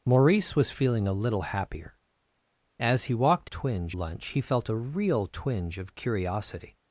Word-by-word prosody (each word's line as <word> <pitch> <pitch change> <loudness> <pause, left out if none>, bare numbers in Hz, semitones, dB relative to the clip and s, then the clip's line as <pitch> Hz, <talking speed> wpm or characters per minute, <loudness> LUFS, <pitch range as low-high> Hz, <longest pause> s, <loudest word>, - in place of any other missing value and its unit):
Maurice 145 +10 +5
was 145 -3 +3
feeling 120 -7 +1
a 95 - 0
little 105 0 -1
happier. 95 -1 -6 0.8
As 120 +2 +4
he 130 - 0
walked 135 +9 +3
twinge 90 - -4
lunch 85 -2 -6
he 140 - 0
felt 125 -4 -1
a - - 0
real 140 - 0
twinge 90 -7 -4
of 95 -1 -10
curiosity. 105 -3 -3
115 Hz, 155 wpm, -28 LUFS, 95-135 Hz, 0.8 s, Maurice